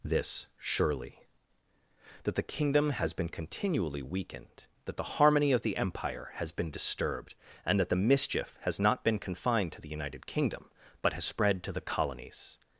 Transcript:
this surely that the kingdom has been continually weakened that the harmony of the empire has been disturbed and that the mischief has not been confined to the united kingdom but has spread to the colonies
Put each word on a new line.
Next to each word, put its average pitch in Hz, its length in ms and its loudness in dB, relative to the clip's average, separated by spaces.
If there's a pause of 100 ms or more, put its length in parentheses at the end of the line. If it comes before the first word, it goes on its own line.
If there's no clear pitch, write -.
this 78 440 0 (100)
surely 71 600 -2 (1040)
that - 120 0
the 101 80 0
kingdom 147 480 2
has 85 220 -2
been 85 160 -2
continually 85 720 -2
weakened 67 640 -8 (200)
that - 120 -6
the - 60 -4
harmony 147 500 4
of 123 100 2
the 113 140 0
empire 78 580 -4
has 85 180 -4
been 85 180 -4
disturbed - 640 -2 (300)
and 98 140 4
that 92 100 2
the 92 80 4
mischief 110 640 2
has - 180 -2
not 104 260 4
been 110 140 2
confined 98 540 0
to - 80 -14
the 78 80 -12
united 76 380 -8
kingdom - 440 -2 (320)
but 85 100 4
has 85 120 0
spread 101 420 2
to 98 80 -6
the 85 80 -4
colonies - 800 -4 (220)